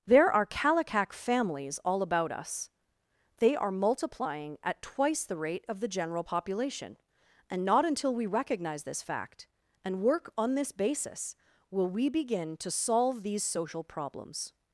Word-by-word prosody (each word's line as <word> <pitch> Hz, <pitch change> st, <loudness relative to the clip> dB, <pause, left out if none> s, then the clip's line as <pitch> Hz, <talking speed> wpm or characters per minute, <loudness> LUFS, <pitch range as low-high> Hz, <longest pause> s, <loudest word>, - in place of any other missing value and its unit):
There 275 Hz, -, +10 dB
are 210 Hz, -1 st, +5 dB
Kallikak 290 Hz, -, +3 dB
families 160 Hz, -, -1 dB
all 185 Hz, +2 st, +2 dB
about 170 Hz, -4 st, +1 dB
us. -, -, -5 dB, 0.7 s
They 230 Hz, +5 st, +6 dB
are 205 Hz, -7 st, 0 dB
multiplying 190 Hz, -, -1 dB
at 180 Hz, -, -2 dB
twice 295 Hz, +2 st, +1 dB
the 190 Hz, -, -5 dB
rate 160 Hz, +3 st, -4 dB
of 220 Hz, -4 st, -5 dB
the 240 Hz, -, -1 dB
general 170 Hz, -4 st, -2 dB
population, 195 Hz, -, -3 dB, 0.5 s
and 185 Hz, 0 st, -2 dB
not 225 Hz, +9 st, +7 dB
until 285 Hz, -5 st, +1 dB
we 235 Hz, -1 st, -1 dB
recognize 195 Hz, -, -2 dB
this -, -, -5 dB
fact, -, -, -7 dB, 0.4 s
and 190 Hz, 0 st, -3 dB
work 280 Hz, +9 st, +2 dB
on 230 Hz, +5 st, +2 dB
this 285 Hz, -1 st, 0 dB
basis, 215 Hz, +9 st, -2 dB, 0.3 s
will 190 Hz, -1 st, +1 dB
we 225 Hz, +10 st, +1 dB
begin 225 Hz, -, -1 dB
to 180 Hz, -, -6 dB
solve 240 Hz, +1 st, +3 dB
these 210 Hz, -1 st, -1 dB
social 165 Hz, -1 st, -2 dB
problems. 150 Hz, -4 st, -7 dB
205 Hz, 155 wpm, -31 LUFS, 175-255 Hz, 0.7 s, There